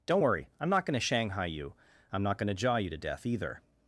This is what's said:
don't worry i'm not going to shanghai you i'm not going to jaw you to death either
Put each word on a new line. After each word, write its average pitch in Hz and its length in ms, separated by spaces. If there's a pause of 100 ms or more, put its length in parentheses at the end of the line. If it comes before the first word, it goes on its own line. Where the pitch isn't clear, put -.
don't 185 160
worry 101 280 (120)
i'm 156 80
not 190 160
going 156 100
to 113 60
shanghai 101 460
you 73 280 (380)
i'm 98 100
not 101 160
going 104 80
to 101 80
jaw 120 220
you 98 120
to 80 80
death 76 300
either 90 340 (260)